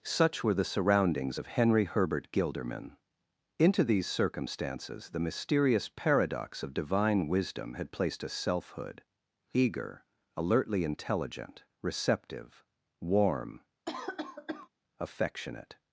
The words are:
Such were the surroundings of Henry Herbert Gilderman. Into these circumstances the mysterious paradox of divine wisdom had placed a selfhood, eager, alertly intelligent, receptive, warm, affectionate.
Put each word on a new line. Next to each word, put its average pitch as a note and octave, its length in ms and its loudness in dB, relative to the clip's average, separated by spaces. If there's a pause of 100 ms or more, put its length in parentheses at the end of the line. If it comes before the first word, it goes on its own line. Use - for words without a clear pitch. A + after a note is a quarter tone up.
Such - 400 2
were G#2+ 120 4
the F#2 100 2
surroundings F2+ 720 2
of D2 100 -8
Henry A2+ 360 4
Herbert F2 480 0
Gilderman. B1+ 640 -4 (640)
Into F3+ 240 6
these G#2 240 4
circumstances C2+ 1000 -4
the E2+ 100 -6
mysterious A#2+ 720 2
paradox D#2+ 720 0
of C#2 100 -8
divine F#2+ 540 2
wisdom D2+ 480 -2
had - 160 -6
placed - 320 -2
a D#2 60 -8
selfhood, - 720 -6 (500)
eager, C2 520 0 (320)
alertly G2 480 2
intelligent, D2+ 800 -6 (180)
receptive, D#2+ 800 -4 (380)
warm, E2 600 0 (1400)
affectionate. - 800 -6 (160)